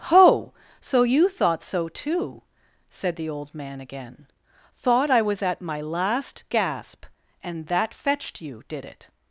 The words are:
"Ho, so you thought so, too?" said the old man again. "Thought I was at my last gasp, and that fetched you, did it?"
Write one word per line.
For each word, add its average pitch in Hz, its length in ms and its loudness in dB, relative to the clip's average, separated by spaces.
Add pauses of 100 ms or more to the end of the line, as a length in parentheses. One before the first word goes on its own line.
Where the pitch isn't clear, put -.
"Ho, 311 460 6 (280)
so 247 240 2
you 277 260 4
thought 170 320 0
so, 170 260 -2
too?" 285 540 -6 (480)
said - 280 -4
the 160 120 -6
old 147 240 -8
man 139 260 -10
again. 131 460 -14 (500)
"Thought 262 360 2
I 240 100 6
was 208 220 -2
at 180 180 -2
my 156 180 -6
last 180 720 -4
gasp, 160 560 -4 (380)
and 165 240 -8
that 175 260 0
fetched - 480 -4
you, 139 260 -12
did - 160 -8
it?" - 260 -20 (220)